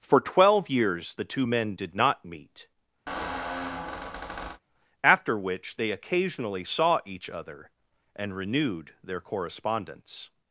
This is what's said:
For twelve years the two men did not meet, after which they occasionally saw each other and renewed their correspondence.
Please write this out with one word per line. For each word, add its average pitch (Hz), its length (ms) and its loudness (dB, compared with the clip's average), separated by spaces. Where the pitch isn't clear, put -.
For - 180 6
twelve 196 480 6
years 101 460 0
the 107 140 -6
two 131 200 -2
men 117 300 0
did 90 220 -8
not 120 300 2
meet, 82 420 -16
after 143 340 6
which 92 380 -4
they 110 160 -2
occasionally 110 720 -2
saw 160 420 2
each 95 240 -12
other 78 420 -12
and 101 200 -6
renewed 101 580 -2
their 90 180 -6
correspondence. 95 1080 -6